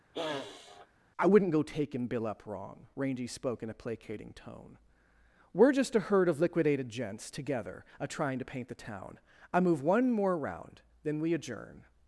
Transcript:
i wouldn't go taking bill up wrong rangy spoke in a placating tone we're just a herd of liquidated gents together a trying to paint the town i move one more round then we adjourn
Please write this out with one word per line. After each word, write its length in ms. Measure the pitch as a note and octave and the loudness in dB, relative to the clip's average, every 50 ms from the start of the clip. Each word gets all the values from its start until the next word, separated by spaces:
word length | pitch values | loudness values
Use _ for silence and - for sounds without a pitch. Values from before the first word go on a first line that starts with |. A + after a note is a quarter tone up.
| _ _ _ D#3+ E3 D#3 D3 C#3 C3 - - - - - - - - _ _ _ _ _ _ | _ _ _ -6 -6 -4 -6 -6 -8 -10 -16 -18 -20 -20 -20 -20 -20 _ _ _ _ _ _
i 100 | - F3+ | 2 4
wouldn't 260 | F3+ F#3+ G#3+ G3+ F3+ | 6 6 6 6 6
go 100 | D3+ D#3 | 0 0
taking 460 | D3 - - D#3+ D3 - - B2 B2 A2+ | 0 -2 -4 -4 -4 -4 -2 -6 -4 -2
bill 180 | C3 A#2 A2 | -2 -2 -2
up 180 | A2 G2+ - - | -4 -6 -8 -10
wrong 440 | A2 G2+ F#2+ G2 G#2 - - - - _ | -10 -10 -10 -10 -12 -14 -18 -20 -16 _
rangy 320 | C3+ C3+ C3+ C3 B2 B2 A2+ | -4 -4 -4 -2 -4 -6 -8
spoke 340 | - - - C3 A#2 - | -8 -6 -4 -4 -4 -4
in 60 | A#2 A2+ | -6 -10
a 60 | G#2+ | -10
placating 580 | - - B2+ A2+ - - - A2 G#2+ A2+ A2+ | -10 -8 -10 -10 -8 -10 -12 -12 -12 -12 -16
tone 460 | G#2 - - A#2 A#2 - - - - - _ _ _ _ _ _ _ _ _ _ _ _ _ _ | -18 -18 -18 -18 -18 -16 -18 -20 -20 -20 _ _ _ _ _ _ _ _ _ _ _ _ _ _
we're 180 | - E3 A3+ C#4 | 6 8 8 8
just 240 | C4 C#4 B3+ - - | 8 4 0 2 0
a 60 | G#3+ | 0
herd 260 | E3+ - G3+ F#3+ F#3 | 2 4 4 4 6
of 140 | F3 D#3 C3 | 4 4 2
liquidated 480 | E3+ F3 F3 E3+ D#3 D3+ C#3+ C3 C3+ B2 | 2 2 2 2 2 4 2 2 -2 -6
gents 420 | G#2 B2 A#2+ G2 G#2 - - - | -6 -6 -6 -6 -8 -10 -12 -12
together 540 | - - C3+ C#3+ C#3 A#2 G2 F#2 F#2 - - _ - - | -12 -10 -6 -4 -4 -4 -6 -8 -12 -14 -18 _ -10 -10
a 60 | D3 - | -8 -8
trying 300 | - - D#3+ C#3 C3 B2 | -4 -4 -4 -4 -4 -6
to 60 | B2+ | -8
paint 240 | - - C3 A#2 | -8 -8 -10 -10
the 80 | - A#2+ | -10 -12
town 440 | - - - G#2+ F#2+ G2 - - - _ _ _ - - _ - | -14 -12 -12 -12 -12 -12 -14 -16 -18 _ _ _ -20 -12 _ 2
i 60 | F3+ | 4
move 240 | F#3 F3+ E3 C#3 C3+ | 4 4 4 4 4
one 280 | D#3 F#3+ A#3 C4 B3+ | 2 4 4 4 2
more 240 | A#3+ G#3 G3 F#3+ F3+ | 2 2 2 0 0
round 460 | D#3+ C3+ G#2 F2 D#2+ - - - - _ _ _ _ _ | 0 -2 -6 -6 -8 -12 -16 -20 -20 _ _ _ _ _
then 160 | D3+ D3+ D3+ | -4 -2 -2
we 160 | D#3+ E3 E3+ | 0 0 0
adjourn 500 | D#3 - C3 A2+ - - - - - - _ _ _ _ | -2 -2 -8 -10 -10 -12 -16 -18 -20 -20 _ _ _ _